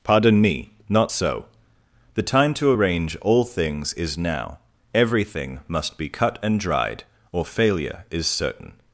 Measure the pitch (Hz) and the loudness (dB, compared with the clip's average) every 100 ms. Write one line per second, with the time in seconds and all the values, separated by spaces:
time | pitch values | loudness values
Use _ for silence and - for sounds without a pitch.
0 | - 110 113 104 107 69 - _ - 107 | 4 4 6 6 4 0 -8 _ 0 0
1 | 110 - 82 58 - _ _ _ _ _ | 0 0 -2 -2 -10 _ _ _ _ _
2 | _ - - 135 147 147 143 120 98 87 | _ -6 0 2 2 2 2 4 2 0
3 | 80 80 101 120 120 - 80 73 73 - | -4 -4 2 2 2 -2 -2 -4 -8 -6
4 | 82 76 85 76 78 76 _ _ _ 113 | -6 -4 -4 -4 -8 -14 _ _ _ 0
5 | 120 113 101 80 67 65 - 80 - - | 2 2 0 -6 -8 -10 -4 -4 -4 -8
6 | 76 - 117 - 107 107 92 71 55 55 | -10 -2 -2 -2 -2 0 0 -2 -2 -6
7 | - _ _ 87 80 - 110 92 69 - | -16 _ _ -6 -4 0 2 2 -4 -10
8 | - 82 78 - 71 - 50 - _ | -8 -4 -4 -4 -6 -6 -18 -20 _